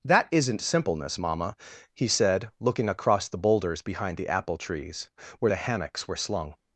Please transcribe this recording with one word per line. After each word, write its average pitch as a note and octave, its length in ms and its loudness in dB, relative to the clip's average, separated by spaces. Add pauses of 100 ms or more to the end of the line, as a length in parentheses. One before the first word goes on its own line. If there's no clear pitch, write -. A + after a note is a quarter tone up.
"That F3 280 6
isn't B2+ 320 2
simpleness, E2 560 0
Mama," E2+ 400 -2 (360)
he B2 140 -2
said, G2 440 2 (100)
looking A#2+ 260 2
across G2+ 400 2
the G2 100 -8
boulders F#2 440 2
behind F#2+ 340 -6
the - 140 -6
apple F2+ 280 -2
trees D#2 520 -8 (300)
where A2 120 4
the G2 60 4
hammocks F#2+ 520 -4
were F2+ 100 -6
slung. D#2+ 360 -4 (220)